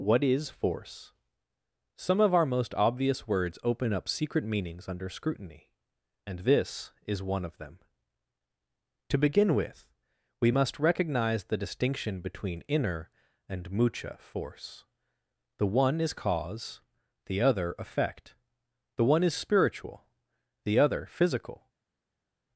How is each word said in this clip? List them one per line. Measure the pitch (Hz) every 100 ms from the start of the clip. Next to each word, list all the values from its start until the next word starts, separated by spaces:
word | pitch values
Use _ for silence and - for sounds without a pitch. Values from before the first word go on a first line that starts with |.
What | 95 120
is | 139 135 151
Force? | - 98 85 - - - _ _ _ _ _ _ _ _
Some | - - 190
of | 208
our | 175
most | 151 127 120
obvious | - 107 127 135 127 -
words | 98 87 -
open | 120 120 123
up | 98 -
secret | - 156 160
meanings | 110 107 90 85 -
under | 90 95
scrutiny, | - 160 - 87 76 _ _ _ _ _ _
and | - 92
this | 98 135 92 - - _
is | - 98
one | 95 95
of | 87 _
them. | 76 90 _ _ _ _ _ _ _ _ _ _ _ _ _
To | 135
begin | 147 202 208 120
with, | 85 - _ _ _ _ _ _
we | 120
must | 131 135 -
recognize | 151 175 170 131 113 113 -
the | 104
distinction | 98 - 127 - - 95
between | 90 - 98 85 -
inner | 151 107 82 80 _ _ _ -
and | 92 87
mucha | 101 120 - - -
force. | - 101 73 - - - _ _ _ _ _ _ _ _
The | 101
one | 110 131 160
is | 160
cause, | - 104 85 80 110 - - _ _ _ _ -
the | 95
other | 127 104 87 -
effect. | - - 113 - - _ _ _ _ _ _ -
The |
one | 120 156
is | 175
spiritual, | - - 208 135 - - - _ _ _ _ _ _
the | 107 110
other | 143 98 92
physical. | - 175 135 - - _ _ _ _ _ _ _ _ _